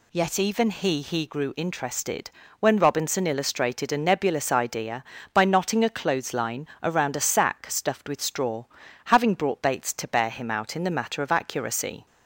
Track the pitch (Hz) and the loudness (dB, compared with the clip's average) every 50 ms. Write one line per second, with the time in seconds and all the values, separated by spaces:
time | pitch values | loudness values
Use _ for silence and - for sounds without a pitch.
0 | _ _ - 170 165 160 - - 196 202 196 - 233 220 185 - - 196 160 143 | _ _ -2 -2 0 0 0 0 0 0 2 2 2 2 0 0 0 0 0 0
1 | 143 - 170 165 156 - - 147 143 139 - - 165 180 175 - 135 123 - - | -2 -2 -2 -4 -4 -2 -2 -2 -2 -2 -2 -4 -4 -4 -4 -4 -6 -6 -4 -4
2 | - 127 - - - - _ - - - - _ - 220 220 208 180 151 143 156 | -4 -4 -6 -6 -8 -14 _ -20 -20 -20 -6 _ 4 4 6 8 6 6 6 4
3 | 160 147 - 196 185 170 139 135 139 - - - 131 120 127 - 143 131 151 147 | -2 0 -2 0 0 0 0 0 -2 -4 0 0 0 0 0 -4 -4 -4 -2 0
4 | 151 175 196 185 - 190 165 147 - - 139 123 120 117 - 113 110 110 113 127 | 2 2 2 4 2 0 0 0 0 2 2 2 2 0 -4 -6 -6 -6 -8 -10
5 | - - - - - - _ 196 190 190 190 190 180 - - 226 226 226 _ - | -12 -16 -20 -20 -20 -2 _ 2 4 6 4 4 2 2 0 2 2 0 _ -2
6 | - 170 139 131 - - - 123 117 113 117 131 156 - - - - 170 165 165 | 0 0 0 0 -2 -4 -4 -2 -2 -2 -4 -8 -10 -12 -14 -4 -4 0 2 2
7 | 147 143 143 147 - - - 220 170 113 - _ - - - - - 147 135 - | 2 2 0 0 -2 2 2 4 2 2 0 _ -10 -6 -6 -2 -2 -2 -4 -4
8 | _ - 143 - - - _ - 135 120 110 113 120 _ - - - - - - | _ -10 -8 -6 -6 -6 _ -2 -2 -2 -2 -6 -10 _ -20 -20 -20 -20 -20 -18
9 | _ - 233 240 240 226 185 - 156 139 - _ - 139 131 - - - - - | _ 4 4 6 6 4 2 2 0 -2 -2 _ 0 -2 -2 -2 -6 -8 -8 -8
10 | - - - 120 113 113 113 - 120 113 110 107 110 - - 160 175 185 170 131 | -8 -2 0 0 0 0 -4 -8 -6 -4 -4 -4 -4 -6 -6 -4 -4 -2 -2 -4
11 | 113 - - - 143 139 165 - - - - 147 117 117 - - - 101 - - | -4 -6 -6 -6 -2 0 -2 -2 -2 -4 -8 -6 -6 -4 -6 -4 -6 -6 -10 -12
12 | - _ _ _ _ | -18 _ _ _ _